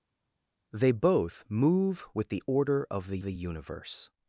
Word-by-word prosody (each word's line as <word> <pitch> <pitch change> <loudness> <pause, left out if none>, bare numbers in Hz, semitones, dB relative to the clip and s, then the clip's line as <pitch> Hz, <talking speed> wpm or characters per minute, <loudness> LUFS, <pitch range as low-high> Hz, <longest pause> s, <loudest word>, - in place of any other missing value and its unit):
They 130 +4 +4
both 115 - +2
move 170 - +2
with 110 0 -2
the 100 -3 -4
order 140 +1 +2
of 100 -1 -5
the 95 -1 -4
the 95 -1 -5
universe. 85 -5 -7
110 Hz, 140 wpm, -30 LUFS, 95-140 Hz, -, They